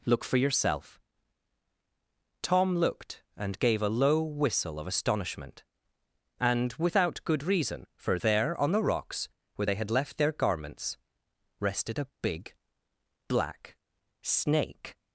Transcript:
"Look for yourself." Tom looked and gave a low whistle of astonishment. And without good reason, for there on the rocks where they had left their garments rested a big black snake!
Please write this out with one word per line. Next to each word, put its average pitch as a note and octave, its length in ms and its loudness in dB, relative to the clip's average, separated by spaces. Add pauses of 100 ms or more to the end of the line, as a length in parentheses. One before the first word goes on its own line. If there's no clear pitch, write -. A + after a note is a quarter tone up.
"Look A#2+ 180 2
for - 140 0
yourself." A#2+ 600 0 (1400)
Tom F#3 340 2
looked - 480 -2 (140)
and G2 220 -4
gave A2+ 220 2
a G#2+ 80 2
low C#3 320 2
whistle D3 580 -2
of D2+ 80 -6
astonishment. F2+ 760 -4 (760)
And B2 340 2
without F3 500 0
good D3 200 0
reason, D#3 420 -2 (100)
for F#2+ 220 0
there A2 460 2
on C#3+ 100 2
the G#3 120 2
rocks - 460 -2 (280)
where G#2 100 0
they G2+ 100 2
had G#2 160 -4
left B2+ 280 0
their D3+ 140 2
garments D#2+ 680 -2 (640)
rested G2+ 380 -2
a C#3+ 100 -4 (120)
big F2 340 -4 (760)
black F2+ 480 -2 (460)
snake! - 760 -2 (180)